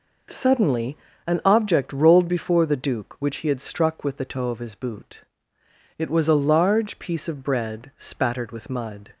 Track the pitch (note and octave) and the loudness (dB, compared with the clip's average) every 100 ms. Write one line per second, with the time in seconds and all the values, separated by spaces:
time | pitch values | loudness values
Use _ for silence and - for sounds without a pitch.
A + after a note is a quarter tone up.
0 | _ _ - - C4 C4 F3 A#2+ A#2 D3 | _ _ -14 -2 0 2 2 2 -2 -8
1 | _ _ - F3 - A3 G#3+ D#3 C3 C#3 | _ _ -4 0 4 2 4 0 0 4
2 | D#3+ F3+ E3+ F3 - E3+ D#3+ C#3+ C#3 A#2 | 6 6 4 -4 0 0 2 0 0 -4
3 | - - C#3+ - D#3 C3+ - - D#3+ - | -6 -4 -4 -2 -2 -2 -4 -2 -2 0
4 | C#3+ - C#3 C3+ B2 A2+ A#2+ - B2+ G#2+ | -6 -6 -8 -4 -4 -4 -8 -6 -8 -8
5 | - - _ _ _ _ _ _ _ - | -14 -20 _ _ _ _ _ _ _ -8
6 | D#3+ E3 D3+ D3+ C#3+ D#3 F#3 A3 G#3+ - | -2 0 4 2 4 4 4 2 -2 -8
7 | - E3 - C#3+ C3 B2+ A2+ A2 B2 _ | -6 -4 -4 -6 -2 -2 -2 -8 -14 _
8 | - - B2+ A#2+ A#2 A#2 - B2+ A2+ G2+ | -14 -2 -2 -2 -6 -8 -6 -6 -6 -10
9 | G2 - | -16 -20